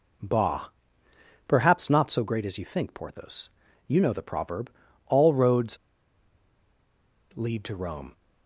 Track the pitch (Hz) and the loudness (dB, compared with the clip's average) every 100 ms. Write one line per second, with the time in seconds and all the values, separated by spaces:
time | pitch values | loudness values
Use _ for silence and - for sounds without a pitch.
0 | _ _ 101 113 92 73 - _ _ _ | _ _ -2 0 0 -2 -10 _ _ _
1 | _ _ _ _ - 131 160 180 - 147 | _ _ _ _ 0 4 4 4 4 2
2 | 147 - 104 113 101 92 92 185 98 - | 2 -2 -2 -4 -4 -8 -8 -6 -6 -8
3 | - - - - - _ _ _ - 151 | -14 -14 -14 -14 -14 _ _ _ -2 2
4 | 170 95 - 82 80 87 120 _ _ _ | 2 -2 -6 -6 -6 -8 -8 _ _ _
5 | _ 135 160 135 123 123 117 - _ _ | _ 4 4 6 4 2 0 -8 _ _
6 | _ _ _ _ _ _ _ _ _ _ | _ _ _ _ _ _ _ _ _ _
7 | _ _ _ - 117 113 - 95 90 76 | _ _ _ -8 -4 -4 -6 -8 -6 -8
8 | 65 _ _ _ | -12 _ _ _